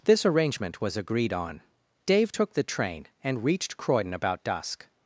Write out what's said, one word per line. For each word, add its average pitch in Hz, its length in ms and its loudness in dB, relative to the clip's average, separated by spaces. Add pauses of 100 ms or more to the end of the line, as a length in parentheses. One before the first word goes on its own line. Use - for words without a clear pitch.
This 214 220 6
arrangement 151 560 0
was 104 160 -2
agreed 110 340 0
on. 82 300 -4 (440)
Dave 208 260 4
took - 240 -2
the 143 80 0
train, 87 460 -4 (160)
and 131 200 -2
reached 170 360 -2
Croydon 104 340 0
about 90 300 -2
dusk. - 440 -6 (180)